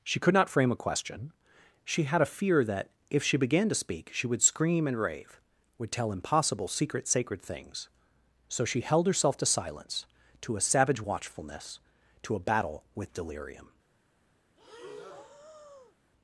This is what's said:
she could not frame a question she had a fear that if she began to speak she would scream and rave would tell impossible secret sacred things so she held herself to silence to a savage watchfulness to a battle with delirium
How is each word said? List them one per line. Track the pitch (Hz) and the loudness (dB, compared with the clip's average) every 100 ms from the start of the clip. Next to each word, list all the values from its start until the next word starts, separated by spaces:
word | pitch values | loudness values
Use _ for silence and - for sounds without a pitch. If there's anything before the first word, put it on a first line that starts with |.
she | - 139 | -4 2
could | - | 4
not | 190 175 | 4 4
frame | 147 127 | 4 4
a | 110 | 2
question | - 78 - 92 139 _ _ _ - _ | -2 -4 -6 -12 -12 _ _ _ -20 _
she | - - | -4 -2
had | 139 165 | 2 2
a | 147 | 2
fear | - 196 160 | 2 2 4
that | 110 98 - _ _ | 4 -2 -6 _ _
if | 143 | 0
she | - 143 | 2 2
began | 127 156 214 | 4 4 2
to | - | 0
speak | - 82 - | -4 -8 -8
she | - 117 | -6 -2
would | 117 | 2
scream | - - 160 170 151 | 2 4 2 2 2
and | 117 | 0
rave | 98 71 - - _ _ _ _ | -2 -2 -14 -20 _ _ _ _
would | 113 | -6
tell | - 113 | -2 -2
impossible | 95 - 156 - 101 92 | -2 2 2 2 -2 -4
secret | - 147 123 - | -2 -2 -2 0
sacred | 127 120 95 | 0 0 -8
things | - 76 - - - _ _ _ _ _ _ | -8 -12 -10 -14 -14 _ _ _ _ _ _
so | - | -4
she | 117 120 | -2 -2
held | - 156 180 | 2 2 4
herself | 175 147 - | 2 2 2
to | - | 0
silence | - 151 73 - - - _ _ _ | 0 -2 -12 -10 -10 -10 _ _ _
to | - 107 | -6 -2
a | |
savage | - 139 135 117 | 2 4 4 2
watchfulness | 104 92 - - 78 76 - - _ _ _ _ | -2 -4 -6 -12 -10 -12 -12 -18 _ _ _ _
to | - | -4
a | 107 | -4
battle | 92 110 85 76 _ | 0 0 0 -6 _
with | - 101 | -10 -8
delirium | - 82 73 67 65 - _ _ _ _ _ _ _ _ _ - - - 415 403 571 - 587 605 622 587 554 480 _ _ _ | -8 -8 -8 -10 -14 -20 _ _ _ _ _ _ _ _ _ -20 -20 -16 -16 -16 -18 -20 -20 -20 -20 -20 -20 -20 _ _ _